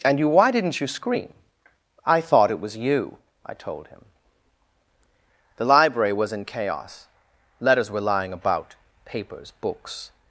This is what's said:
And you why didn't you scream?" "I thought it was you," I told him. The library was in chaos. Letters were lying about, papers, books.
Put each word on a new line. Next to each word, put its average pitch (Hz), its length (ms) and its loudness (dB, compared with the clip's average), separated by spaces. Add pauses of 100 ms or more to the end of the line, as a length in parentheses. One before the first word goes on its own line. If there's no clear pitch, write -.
And 139 160 2
you 151 80 2
why 190 240 4
didn't 190 300 -2
you 143 60 -4
scream?" - 460 -6 (720)
"I 165 160 2
thought 113 300 4
it 95 80 -4
was 104 180 -10
you," 120 400 -2 (280)
I - 80 -12
told 76 340 -12
him. - 180 -20 (1500)
The 113 80 -4
library 127 480 6
was 104 200 -2
in 101 120 -8
chaos. 92 640 -8 (520)
Letters 123 320 2
were 104 100 -4
lying 98 320 -2
about, 90 420 -2 (300)
papers, - 460 -12 (100)
books. - 500 -10 (200)